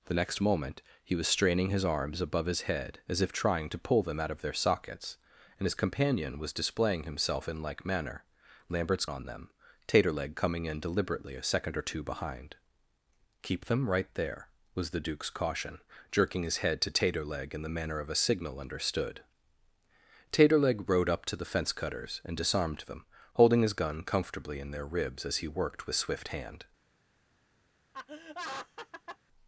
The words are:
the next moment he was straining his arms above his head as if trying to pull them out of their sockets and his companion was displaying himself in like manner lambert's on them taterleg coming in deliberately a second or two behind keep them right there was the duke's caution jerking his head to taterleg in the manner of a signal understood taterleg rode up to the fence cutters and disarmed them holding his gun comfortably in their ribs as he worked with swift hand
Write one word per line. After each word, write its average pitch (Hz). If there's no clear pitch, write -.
the -
next 87
moment 87
he -
was 82
straining 92
his 95
arms 78
above 82
his 87
head -
as 90
if 92
trying 82
to -
pull 113
them 78
out 78
of 78
their 73
sockets -
and 95
his 90
companion 95
was 78
displaying 92
himself 76
in 80
like 76
manner 90
lambert's 85
on 67
them -
taterleg 78
coming 85
in 78
deliberately 85
a -
second 80
or 73
two 78
behind 65
keep -
them 123
right 95
there -
was 87
the 82
duke's 76
caution 78
jerking 92
his 85
head 80
to -
taterleg 76
in 78
the 80
manner 78
of 73
a 76
signal 82
understood -
taterleg 143
rode 90
up 85
to -
the 87
fence -
cutters -
and 85
disarmed 82
them -
holding 117
his 107
gun 80
comfortably 76
in 71
their 73
ribs 71
as 71
he 80
worked 73
with -
swift -
hand 64